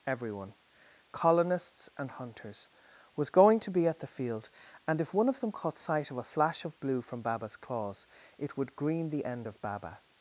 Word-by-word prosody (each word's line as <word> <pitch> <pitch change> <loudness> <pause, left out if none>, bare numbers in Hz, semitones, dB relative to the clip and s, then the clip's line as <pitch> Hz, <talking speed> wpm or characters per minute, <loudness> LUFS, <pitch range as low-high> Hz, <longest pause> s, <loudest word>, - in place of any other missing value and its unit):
Everyone, 110 -7 -5 0.6
colonists 170 +2 +3
and 140 -2 -6
hunters, 115 -3 -11 0.5
was 145 -1 0
going 210 +4 +10
to 210 - -2
be 175 -2 +4
at 165 0 0
the 135 - -9
field, 115 -5 -6 0.4
and 160 0 +2
if 165 - -4
one 215 +6 +5
of 270 0 -1
them 235 -3 -1
caught 160 -5 -4
sight 150 -3 0
of 130 - -9
a 125 - -4
flash 155 +6 +1
of 160 -2 -8
blue 135 -2 -1
from 120 0 -9
Baba's 115 -1 -3
claws, 110 -6 -6 0.3
it 145 0 -7
would 135 -2 -4
green 160 +2 -1
the 150 -2 -3
end 120 -2 -6
of 110 0 -11
Baba. 100 -1 -8
140 Hz, 195 wpm, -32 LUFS, 115-165 Hz, 0.6 s, going